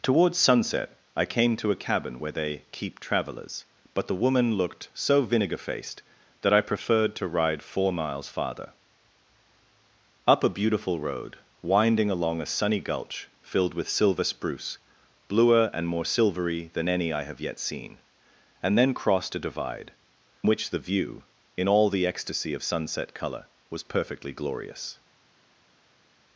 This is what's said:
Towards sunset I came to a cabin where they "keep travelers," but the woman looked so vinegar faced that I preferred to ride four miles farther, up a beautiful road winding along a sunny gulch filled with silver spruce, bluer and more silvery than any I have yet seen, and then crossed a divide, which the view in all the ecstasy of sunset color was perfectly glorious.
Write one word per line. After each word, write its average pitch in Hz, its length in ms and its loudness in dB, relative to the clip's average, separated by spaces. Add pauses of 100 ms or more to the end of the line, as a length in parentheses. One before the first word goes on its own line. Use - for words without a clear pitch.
Towards 170 360 4
sunset 110 580 2 (180)
I 87 100 2
came 117 320 2
to 110 120 0
a 101 60 4
cabin 76 460 -4
where 76 120 -4
they 76 400 -4
"keep - 280 -8
travelers," 69 680 -4 (280)
but 98 140 -2
the 98 60 0
woman 120 400 2
looked 92 400 -2
so 143 260 2
vinegar 104 380 0
faced - 440 -8 (380)
that 101 140 4
I 104 80 6
preferred 107 540 0
to 95 120 -4
ride 80 340 0
four 98 300 0
miles 76 340 -4
farther, 65 460 -6 (1500)
up 135 160 6
a 131 60 4
beautiful 98 520 0
road 65 360 -6 (240)
winding 107 500 4
along 82 300 0
a 76 60 -4
sunny 104 340 -2
gulch - 480 -6 (140)
filled 90 320 0
with 82 160 -4
silver 92 340 2
spruce, - 540 -6 (500)
bluer 113 460 6
and 85 120 -2
more 85 200 -2
silvery 85 680 0
than 85 160 -2
any 90 240 0
I 73 120 -2
have 71 180 -10
yet 73 180 -6
seen, 57 400 -10 (640)
and 101 160 2
then 131 160 4
crossed 95 420 0
a 85 40 -2
divide, 67 520 -8 (540)
which - 240 2
the 85 80 -2
view 71 460 -2 (300)
in 92 140 0
all 104 220 4
the 92 160 2
ecstasy 82 480 -4
of 69 80 -8
sunset 80 500 -4
color 65 360 -8 (200)
was 82 140 -8
perfectly 76 500 -4
glorious. 62 680 -8 (1400)